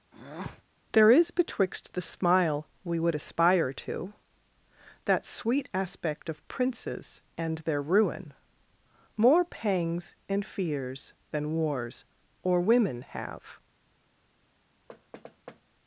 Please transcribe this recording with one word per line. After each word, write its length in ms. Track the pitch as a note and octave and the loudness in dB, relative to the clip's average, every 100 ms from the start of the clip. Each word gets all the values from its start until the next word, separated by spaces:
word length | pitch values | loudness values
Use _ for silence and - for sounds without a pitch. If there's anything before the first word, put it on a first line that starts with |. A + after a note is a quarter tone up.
| _ G#2+ C3+ D#3+ G3 - _ _ _ | _ -20 -14 -10 -12 -14 _ _ _
There 180 | A3+ G#3+ | 6 8
is 200 | C#4 E4+ | 8 4
betwixt 640 | - - - F#3 - - | 0 -2 0 -2 -2 -8
the 80 | - | -8
smile 640 | - - F3 F#3 E3+ D3 - _ | -8 -2 2 4 4 -2 -6 _
we 160 | F3 E3+ | -4 0
would 160 | E3+ | 0
aspire 560 | D#3+ - - E3+ F#3 C3+ | -2 -6 2 4 4 0
to, 420 | - - - G3 - _ _ _ _ _ _ - - | -4 -8 -6 -8 -12 _ _ _ _ _ _ -20 -10
That 200 | - F#3 | -2 0
sweet 440 | - - A3 C4+ - | -2 -4 -2 -2 -2
aspect 560 | F#3+ F#3 - E3 D3 - | -4 -4 -4 -4 -4 -8
of 180 | D#3 _ | -8 _
princes 720 | - B3+ - - - - - _ - | -2 -2 0 -6 -6 -8 -16 _ -6
and 220 | E3 D#3+ | -4 -2
their 220 | D#3+ D3 | -2 -2
ruin, 520 | C#3+ G3 G3 - D3 - _ _ _ _ _ _ _ - | 2 2 2 -2 -12 -18 _ _ _ _ _ _ _ 2
More 260 | A#3 E4 | 6 6
pangs 720 | F4 - G#3+ F#3+ E3 E3+ - - - | 2 -4 0 0 0 -4 -6 -20 -4
and 160 | G3 G3 | -2 -2
fears 640 | - F3 C#3+ B2+ C3+ - _ _ | -4 -2 -2 -4 -6 -10 _ _
than 220 | D3+ D3+ | -4 -2
wars 540 | D#3+ D#3 C3+ A#2 - - _ _ _ | 0 0 -2 -4 -10 -18 _ _ _
or 200 | F#3 F3+ | 0 2
women 400 | F3+ B3 F#3+ A#2+ | 4 4 2 -2
have.'" 580 | - B2 A2+ - - - _ _ _ _ _ _ _ _ _ _ _ _ _ - _ - - _ - - _ _ | -8 -8 -8 -10 -14 -20 _ _ _ _ _ _ _ _ _ _ _ _ _ -20 _ -20 -20 _ -20 -20 _ _